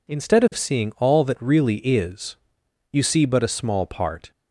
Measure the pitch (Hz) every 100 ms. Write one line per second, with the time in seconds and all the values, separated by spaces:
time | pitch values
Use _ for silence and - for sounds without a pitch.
0 | - 147 - 220 233 - - 131 107 -
1 | 127 156 135 120 120 156 131 104 127 123
2 | 87 98 - - _ _ _ _ _ 143
3 | 131 160 143 123 113 - 117 98 90 -
4 | 85 80 - _ _